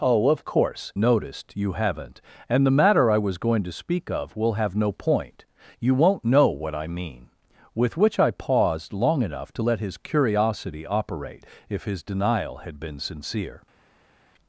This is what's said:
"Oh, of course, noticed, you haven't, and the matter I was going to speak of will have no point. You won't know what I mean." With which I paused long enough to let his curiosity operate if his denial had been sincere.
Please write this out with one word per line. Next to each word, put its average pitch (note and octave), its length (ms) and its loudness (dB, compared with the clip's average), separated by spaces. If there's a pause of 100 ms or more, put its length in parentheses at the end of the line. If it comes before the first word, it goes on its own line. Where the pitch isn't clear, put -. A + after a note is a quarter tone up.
"Oh, B2 260 4
of D3+ 140 0
course, - 560 -2
noticed, G#2 560 0
you G2+ 180 -2
haven't, E2+ 480 -4 (280)
and C3+ 180 4
the C3+ 100 4
matter E3 320 6
I A2 100 4
was G2+ 180 0
going A#2 260 0
to F2 80 -6
speak - 400 -6
of D2 240 -6
will A2 200 0
have G#2 200 -2
no G#2 160 0
point. G2 540 -4 (340)
You B2+ 160 2
won't E3 300 2
know B2+ 240 6
what D2+ 260 -4
I D#2 140 -4
mean." E2 400 -8 (440)
With A#2+ 240 0
which G#3 220 2
I C3 140 4
paused G2 600 0
long B2+ 300 0
enough C#2+ 300 -6
to A#2 100 -6
let A2+ 200 0
his G2 180 -6
curiosity A2 840 0
operate A2 600 -6 (240)
if G2 160 -6
his G2 180 -4
denial G2 640 -2
had D#2 140 -10
been D2+ 200 -8
sincere. D2+ 600 -8 (880)